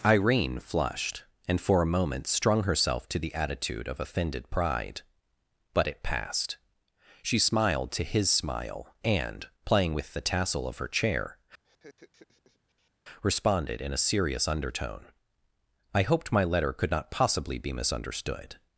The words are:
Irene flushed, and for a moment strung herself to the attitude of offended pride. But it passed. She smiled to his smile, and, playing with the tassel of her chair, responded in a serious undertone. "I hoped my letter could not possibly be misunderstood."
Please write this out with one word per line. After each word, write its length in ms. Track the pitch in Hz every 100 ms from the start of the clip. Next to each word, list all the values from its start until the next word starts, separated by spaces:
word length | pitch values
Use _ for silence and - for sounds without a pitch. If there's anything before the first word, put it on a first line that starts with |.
Irene 560 | 107 110 104 127 69 62
flushed, 640 | - 85 67 - - - - _ -
and 140 | 90
for 220 | - 92
a 100 | 82
moment 320 | 90 85 65
strung 380 | - - 117 110
herself 440 | 98 78 - 62 -
to 100 | -
the 160 | 80
attitude 520 | 80 73 71 - 55 -
of 120 | 65
offended 500 | 73 - 82 65 -
pride. 520 | - 85 58 50 - - _ _ _ _ _ _
But 120 | 90 78
it 140 | -
passed. 560 | - 60 - - - - _ _ _ _ _ -
She 160 | - 120
smiled 540 | - 110 107 69 64
to 120 | -
his 280 | 80 110 98
smile, 640 | - 76 58 58 50 - _
and, 420 | 113 95 58 52 - _
playing 320 | - 107 87
with 200 | 76 -
the 80 | 78
tassel 480 | - 90 90 73 64
of 80 | -
her 100 | 64
chair, 520 | - 110 69 50 - _ - _ _ 147 _ - _ - _ _ _ _ _ _ _ - -
responded 580 | 101 - 110 95 71 58
in 100 | 67
a 140 | 67
serious 420 | - 107 80 62 -
undertone. 580 | 78 67 - 62 52 - _ _ _ _ _ _ _ _
"I 120 | 101
hoped 280 | 95 165 -
my 120 | 107
letter 280 | 90 85 71
could 200 | - 85
not 180 | 78 -
possibly 480 | - 127 - 67 64
be 160 | 69
misunderstood." 840 | 64 58 60 62 - - - - - _